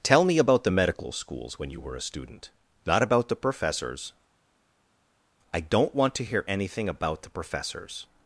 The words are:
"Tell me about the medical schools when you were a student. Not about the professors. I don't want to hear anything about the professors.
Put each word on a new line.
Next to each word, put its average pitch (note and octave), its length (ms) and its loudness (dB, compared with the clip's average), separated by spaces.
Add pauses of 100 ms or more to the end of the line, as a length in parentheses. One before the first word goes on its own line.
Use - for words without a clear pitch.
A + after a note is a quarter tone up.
"Tell D3 200 6
me F3 160 4
about B2+ 240 4
the G2 80 2
medical F2+ 420 0
schools - 480 -10
when C#2+ 120 -6
you C2+ 100 -12
were B1+ 140 -10
a B1+ 60 -10
student. - 500 -12 (340)
Not A2 180 4
about A#2+ 240 4
the A#2 80 0
professors. - 760 -4 (1400)
I F2 80 0
don't A2 340 2
want C3+ 220 2
to A#2+ 80 -6
hear A2 240 -2
anything G2 400 -2
about D#2+ 360 -4
the - 60 -18
professors. - 760 -10 (200)